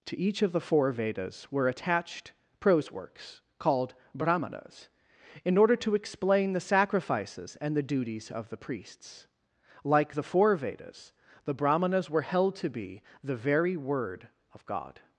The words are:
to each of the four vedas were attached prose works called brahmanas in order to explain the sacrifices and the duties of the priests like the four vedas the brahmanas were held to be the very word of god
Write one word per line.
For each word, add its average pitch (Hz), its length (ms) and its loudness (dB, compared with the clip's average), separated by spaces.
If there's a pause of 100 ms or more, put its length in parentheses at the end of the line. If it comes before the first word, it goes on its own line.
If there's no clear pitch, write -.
to - 120 -8
each 196 240 -2
of 196 100 2
the 170 100 0
four 139 300 2
vedas 110 600 -4
were 135 160 0
attached - 680 -4 (260)
prose 170 320 4
works - 500 -16 (180)
called 127 340 0 (220)
brahmanas 156 760 -4 (540)
in 185 140 2
order 220 180 8
to 220 200 0
explain 196 580 0
the 185 60 0
sacrifices 165 1000 0
and 151 160 -4
the 147 80 2
duties 120 480 -4
of 113 180 -8
the 113 80 -10
priests - 680 -12 (560)
like 147 320 2
the 143 100 -4
four 202 320 4
vedas - 580 -8 (320)
the 147 80 -4
brahmanas 170 560 2
were 151 140 2
held 185 340 2
to 170 120 -4
be 104 340 -8 (200)
the 135 120 -4
very 147 420 0
word 127 520 -4 (240)
of - 120 -20
god 69 360 -8 (180)